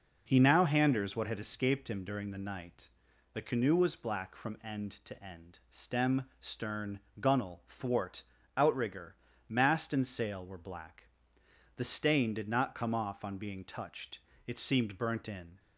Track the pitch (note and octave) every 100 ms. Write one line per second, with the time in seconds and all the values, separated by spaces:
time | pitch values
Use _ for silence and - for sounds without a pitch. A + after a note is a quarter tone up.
0 | _ _ - C3 C3+ D#3+ E3+ D3+ D3+ A#2
1 | G2 A2+ G#2+ G#2 G#2+ - C3 C#3 - G2+
2 | F#2+ G#2 G2+ G2 G2 F#2+ F2 - - _
3 | _ _ _ A2+ - A#2+ C3 F3 F3+ -
4 | A2+ G2+ F#2+ - A2+ A2 A2 G#2+ G#2 -
5 | - - G2 E2+ E2 - _ - - B2
6 | B2+ C3 C3 _ - - A2 G#2+ G2+ G2
7 | _ - C3 C3+ F#2+ F2 _ - B2+ A#2+
8 | F2+ - - _ _ - D3+ C3+ A2 F#2
9 | E2 _ _ _ _ A2+ C3+ D#3+ - C#3+
10 | B2 - A2 F#2+ F2+ F#2 E2+ F2 D#2+ -
11 | _ _ _ _ _ _ _ - B2 -
12 | D3+ D3+ A2+ G#2+ G#2 A#2 C3 - A2+ A2+
13 | G#2 G2+ G2+ G2 G#2 F#2+ F#2 - G2 -
14 | - - _ - - A#2+ - C3 A2 F#2+
15 | A#2 A2+ - G2 E2+ F#2 _